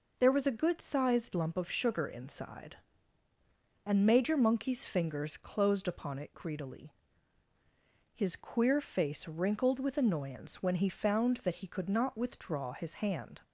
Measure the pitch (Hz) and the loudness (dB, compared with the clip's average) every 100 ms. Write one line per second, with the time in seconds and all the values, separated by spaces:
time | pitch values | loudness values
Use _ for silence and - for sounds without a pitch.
0 | _ _ 254 269 262 220 330 339 - 277 | _ _ 4 6 0 2 0 0 -2 0
1 | 254 240 - 180 165 175 170 - 240 190 | 2 2 0 -2 -2 -2 -4 -2 0 0
2 | 147 120 131 - - 110 156 - _ _ | -4 -6 -12 -12 -12 -12 -14 -18 _ _
3 | _ _ _ _ _ _ _ _ - 202 | _ _ _ _ _ _ _ _ 0 4
4 | 208 240 254 311 226 226 - 247 - 180 | 8 6 6 4 4 4 -2 -6 -2 0
5 | 165 147 156 - - - 202 202 185 - | 0 -2 -6 -8 -8 2 2 2 -2 -6
6 | 147 139 147 - 170 151 135 120 151 _ | -8 -8 -10 -8 -6 -6 -8 -10 -16 _
7 | _ _ _ _ _ _ _ _ _ _ | _ _ _ _ _ _ _ _ _ _
8 | _ - 185 - - - 240 285 - - | _ -2 -2 -2 -6 2 2 2 0 -2
9 | 147 147 - 156 190 208 262 262 269 285 | 0 -2 -8 -2 0 2 2 2 -2 2
10 | 240 165 139 127 - - 185 180 190 - | 2 2 -4 -10 -10 -2 0 2 0 0
11 | 208 214 240 247 185 - 175 - 175 214 | 0 2 2 0 -2 -4 -8 -6 -2 0
12 | 254 220 247 - - 147 131 131 160 - | 0 -2 -6 -6 -4 -4 -4 -6 -8 -4
13 | 208 160 110 - _ | -4 -2 -6 -16 _